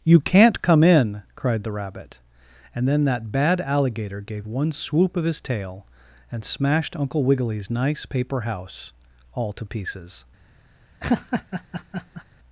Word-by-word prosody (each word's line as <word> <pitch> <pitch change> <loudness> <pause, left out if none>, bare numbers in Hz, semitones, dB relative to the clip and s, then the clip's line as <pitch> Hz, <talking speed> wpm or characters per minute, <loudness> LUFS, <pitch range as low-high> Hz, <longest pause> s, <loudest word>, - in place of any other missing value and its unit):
"You 170 0 +8
can't 205 +9 +6
come 165 -3 +6
in!" 130 -12 +5
cried 115 -4 -1
the 110 - -6
rabbit, 100 -8 -9 0.6
and 125 +1 -1
then 145 +1 +3
that 120 -5 -2
bad 155 - +2
alligator 125 - -2
gave 105 0 -9
one 135 +8 -2
swoop 175 +5 0
of 170 - 0
his 165 -2 -1
tail, 100 -6 -6 0.4
and 115 -2 -7
smashed 150 +7 0
Uncle 145 -1 -1
Wiggily's 120 -6 0
nice 130 +6 -1
paper 130 0 -3
house 95 - -8 0.4
all 105 -4 -4
to 115 - -9
pieces! 95 - -7
125 Hz, 135 wpm, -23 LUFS, 105-150 Hz, 0.6 s, You